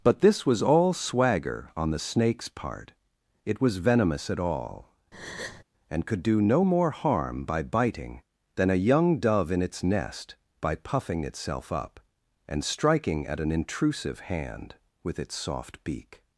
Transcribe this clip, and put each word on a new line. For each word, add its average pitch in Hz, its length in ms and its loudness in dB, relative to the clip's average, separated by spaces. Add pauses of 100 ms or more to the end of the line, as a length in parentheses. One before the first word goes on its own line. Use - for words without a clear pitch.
But - 180 6
this 208 240 6
was 127 180 2
all 170 300 4
swagger 82 840 0
on 80 140 0
the 78 80 -2
snake's - 500 0
part: - 440 -12 (520)
it 107 160 -2
was 120 160 2
venomous 92 520 2
at 98 100 -2
all, 65 560 -6 (960)
and 80 160 -4
could 95 160 -4
do 107 200 4
no 123 220 4
more 175 280 2
harm 69 540 -2
by 80 180 -2
biting 73 600 -2 (340)
than 95 140 2
a 95 60 4
young 143 440 4
dove 104 320 2
in 90 100 2
its - 220 -4
nest 90 520 -2 (240)
by 80 160 -2
puffing 87 480 -4
itself 67 480 -8
up - 280 -8 (480)
and 73 160 -4
striking 147 600 0
at 73 140 -6
an 78 120 0
intrusive 80 680 -4
hand 67 560 -8 (260)
with 85 180 -6
its 71 140 -10
soft - 500 -8
beak. - 400 -10 (140)